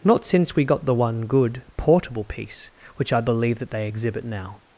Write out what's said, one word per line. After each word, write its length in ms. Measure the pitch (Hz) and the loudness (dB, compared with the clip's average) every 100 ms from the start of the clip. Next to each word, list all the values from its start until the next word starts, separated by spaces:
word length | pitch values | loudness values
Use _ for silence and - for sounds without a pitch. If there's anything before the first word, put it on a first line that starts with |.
"Not 220 | 185 247 | 4 2
since 300 | - 180 170 | 4 2 2
we 100 | - | 0
got 200 | 139 143 | 2 2
the 100 | 135 | 2
one 320 | 120 117 113 113 | 2 0 -2 0
good, 360 | 135 120 123 - - | 2 2 -2 -12 -2
portable 460 | - 175 - 117 | 4 4 2 -8
piece 480 | 107 - 110 - - _ - | -8 -10 -12 -12 -14 _ -20
which 180 | - 135 | -6 0
I 80 | 120 | 0
believe 380 | 117 117 117 113 | 2 2 0 -2
that 120 | 123 | -6
they 160 | 110 | -6
exhibit 400 | 107 107 117 107 | -6 -4 -4 -4
now. 340 | 117 104 92 98 _ | -8 -8 -10 -16 _